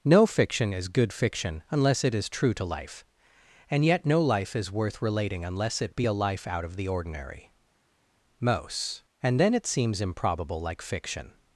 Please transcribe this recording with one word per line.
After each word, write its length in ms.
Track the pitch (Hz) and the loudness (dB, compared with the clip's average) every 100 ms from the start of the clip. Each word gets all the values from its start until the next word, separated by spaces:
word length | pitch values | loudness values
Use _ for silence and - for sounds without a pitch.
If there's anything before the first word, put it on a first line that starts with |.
No 220 | 143 180 | 8 8
fiction 480 | 220 - 110 - 110 | 8 4 0 0 -2
is 140 | 92 90 | -2 0
good 260 | 131 110 | 2 2
fiction 480 | - 120 - 92 80 - | 2 -2 -2 -6 -6 -4
unless 340 | 147 135 131 | 2 2 2
it 120 | 135 | 0
is 120 | 110 - | 0 -4
true 280 | - 131 | 0 0
to 100 | 101 | 0
life, 400 | 90 78 69 - - _ _ _ _ - _ | -4 -6 -8 -16 -20 _ _ _ _ -20 _
and 160 | 143 | 2
yet 200 | 156 180 | 4 4
no 140 | 147 160 | 2 2
life 360 | 151 104 95 | 4 2 0
is 160 | 117 95 | -4 -4
worth 300 | 101 107 - | -2 -2 -2
relating 440 | 113 107 104 92 | -2 0 -2 -4
unless 360 | 87 92 110 - | -4 -4 -4 -2
it 140 | 110 | -4
be 120 | - | -2
a 80 | 120 | -2
life 340 | 101 101 95 - | 0 0 -2 -4
out 160 | 90 | -6
of 140 | 85 92 | -6 -6
the 100 | 95 | -4
ordinary; 640 | 92 82 76 67 - - _ _ _ _ _ _ _ _ _ | -4 -4 -10 -12 -16 -20 _ _ _ _ _ _ _ _ _
most 640 | 120 98 73 - - - _ _ | 0 0 -4 -8 -8 -10 _ _
and 160 | 127 123 | 0 4
then 140 | 196 | 4
it 120 | 240 - | 2 0
seems 360 | - 117 95 | 0 0 0
improbable 580 | 98 87 101 85 82 82 | -4 -2 -2 -2 -4 -6
like 220 | 82 85 | -6 -8
fiction." 500 | - 82 - - 60 _ _ | -8 -8 -8 -10 -12 _ _